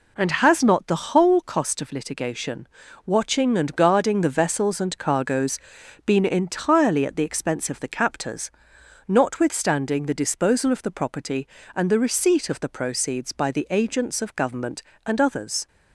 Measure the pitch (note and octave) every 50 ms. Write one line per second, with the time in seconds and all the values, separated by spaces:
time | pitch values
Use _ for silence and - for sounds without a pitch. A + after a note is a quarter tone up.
0 | _ _ _ - G3 F3+ - - B3+ C#4+ E4+ - C4+ A3+ F#3 - - - E3+ D#3+
1 | - - - D4 E4+ F4+ F#4 F4+ - - - F3 C#3+ - - - D3+ - C#3 C3+
2 | - - C#3 - B2+ B2 A#2+ - - C#3+ A#2+ - - _ _ - - - - -
3 | _ - F#3 A3 A3 - - C4+ C4 B3+ A#3 F#3+ D3 D3 - - E3+ E3+ F#3 G3+
4 | G3+ A3 G#3 G3+ F3+ D3+ C3 D#3+ E3 D#3+ - - G#3 G#3 G3 - F#3+ F#3 - _
5 | - D#3+ C#3 C3 C3 - C3+ C3 C3+ C#3 - - - - - - - - - _
6 | _ - G3+ G3 F#3+ F#3 - F3+ F#3+ F3+ - - - - D#4 E4 D4+ A#3 D#3+ C#3+
7 | C#3 - - - D#3 D#3 - - - E3+ D#3+ - - - - - - - - -
8 | C#3+ - - - - A#2 A2+ A2+ - - _ _ _ _ _ - - - - -
9 | _ - F#3+ A#3 C4+ - - - E4+ D4+ - - - F#3+ D3+ C#3+ C3+ B2+ C#3+ C#3+
10 | D3 D3 C#3+ - C#3+ - - _ E3+ F#3+ B3 A#3+ - C4 B3+ - - G3+ - -
11 | D3 B2+ - D3 - - C3+ C3+ C3+ _ - - - - - F#3+ F3+ F#3 G#3+ A3
12 | B3 A#3+ - - - F#4 F4+ D4+ - - D3 - - C3+ - - B2+ B2+ B2 -
13 | - - B2+ B2+ B2 - - - D3 C3+ C3+ D3+ - _ F3+ G3+ A3+ A3 - B3+
14 | B3 - - - A3+ G#3+ _ - C#3 B2+ A#2+ B2 B2 A#2+ C3+ - _ _ _ _
15 | _ - A3+ A3+ C#4 - - B2+ G#2+ - - - - _ _ _ _ _